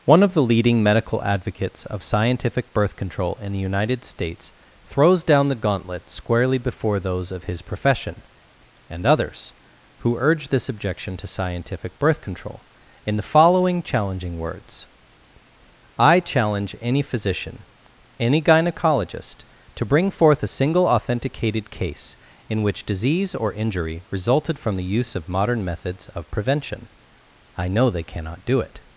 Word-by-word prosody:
One 160 +7 +9
of 200 -2 +4
the 160 - +4
leading 120 -2 +4
medical 105 +2 +2
advocates 100 -2 -3
of - - -8
scientific 120 +2 0
Birth 105 -2 +1
Control 90 -1 -4
in 100 -1 -7
the 100 - -4
United 100 +6 -1
States 85 0 -5 0.3
throws 170 +5 +4
down 140 -3 +5
the 135 - 0
gauntlet 95 -5 -4
squarely 125 +3 +1
before 115 -5 -2
those 90 -1 -3
of 90 -1 -8
his 90 -2 -6
profession, 85 - -1 0.7
and 85 +1 -7
others, 60 0 +1 0.5
who 120 0 0
urge 150 +2 +2
this 135 -1 0
objection 100 -4 -6
to 100 - -10
scientific 90 -3 -5
Birth - - +2
Control, - - -11 0.4
in 105 0 -1
the - - -2
following 175 - +5
challenging 95 - -3
words: 80 0 -8 1.1
"I 170 +4 +8
challenge 105 - -1
any 125 +5 +1
physician, 105 - -4 0.5
any 125 +7 +3
gynecologist, 160 - +2 0.3
to - - -3
bring 165 +8 +3
forth 155 -5 +5
A - - -1
SINGLE 165 +7 +3
AUTHENTICATED 115 -3 -1
CASE 85 -5 -5 0.3
in 110 0 -2
which 100 -2 -2
disease 140 - 0
or 110 -3 -2
injury 90 -6 -4
resulted 130 - 0
from 110 -4 -2
the 90 -1 -5
use 115 +4 -1
of 85 -4 -6
modern 100 +4 0
methods 90 +1 -6
of 85 -1 -10
prevention. 135 +6 -2 0.7
I 85 - -3
know 115 +8 +3
they 85 -5 -5
cannot 85 +2 -11
do 130 +1 +2
it." - - -9
110 Hz, 150 wpm, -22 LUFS, 95-135 Hz, 1.1 s, One